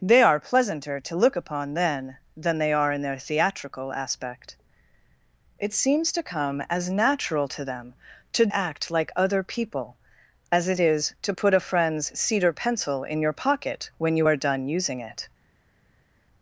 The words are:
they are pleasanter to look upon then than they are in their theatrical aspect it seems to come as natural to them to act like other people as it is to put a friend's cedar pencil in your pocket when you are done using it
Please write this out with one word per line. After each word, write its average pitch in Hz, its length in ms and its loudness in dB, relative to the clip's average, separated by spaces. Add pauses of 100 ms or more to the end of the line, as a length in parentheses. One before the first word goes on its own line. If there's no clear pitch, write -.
they 233 200 8
are 151 160 6
pleasanter 160 600 0
to - 140 -8
look 233 200 4
upon 147 400 -4
then 139 420 -2 (180)
than 165 220 0
they 151 160 2
are 147 180 2
in 143 120 -2
their 139 160 -4
theatrical 151 760 -2
aspect 131 600 -8 (1040)
it 208 140 -4
seems 302 400 0
to 339 100 -4
come 170 380 -4 (100)
as 180 180 -2
natural 190 600 0
to 143 160 -6
them 123 280 -8 (400)
to 233 140 4
act 190 420 -4
like 160 240 0
other 190 300 2
people 143 540 -6 (520)
as 175 200 2
it 180 100 0
is 156 340 2 (100)
to 190 100 -2
put 202 180 4
a 190 80 6
friend's 160 580 0
cedar 180 360 2
pencil 147 500 -2
in 156 160 -4
your 156 140 2
pocket - 640 -2
when 160 180 2
you 160 120 4
are 151 100 4
done 135 320 0
using 151 320 -4
it 110 280 -12 (1120)